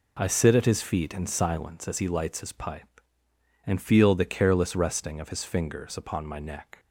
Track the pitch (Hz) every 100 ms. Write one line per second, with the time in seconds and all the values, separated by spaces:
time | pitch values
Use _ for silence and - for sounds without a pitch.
0 | _ - 95 - 120 120 120 104 - 95
1 | 76 - 90 - 87 82 73 82 - -
2 | 92 85 80 - - - - 76 _ _
3 | _ _ _ _ _ _ - 95 - 107
4 | 104 92 90 - 95 92 87 92 82 -
5 | - 78 78 - - 92 78 73 73 -
6 | - 80 76 73 76 73 - - _